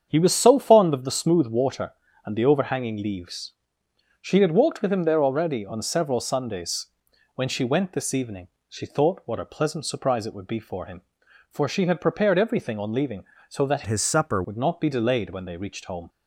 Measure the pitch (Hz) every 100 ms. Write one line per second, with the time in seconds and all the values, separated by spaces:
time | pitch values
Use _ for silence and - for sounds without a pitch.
0 | _ 151 175 - 233 269 - 220 180 135
1 | 131 - 165 170 123 113 131 - 92 _
2 | _ _ - 107 123 143 127 131 120 107
3 | 104 95 87 - - _ _ _ _ _
4 | _ _ - 190 190 165 285 - 196 196
5 | 160 156 139 135 170 127 95 110 - 165
6 | 151 120 - 131 123 95 85 - - _
7 | _ _ _ - 131 - 123 151 190 143
8 | - 135 120 95 90 _ _ - 104 -
9 | 151 185 - 107 87 - 151 160 - 135
10 | 135 117 107 101 90 113 - 95 85 90
11 | _ _ _ - _ - 139 - 175 170
12 | 170 - 208 180 226 202 - 107 104 113
13 | 143 98 - _ _ - 139 139 95 107
14 | - 156 151 104 92 104 143 170 - 131
15 | 113 127 90 92 92 85 98 - - 90
16 | 87 _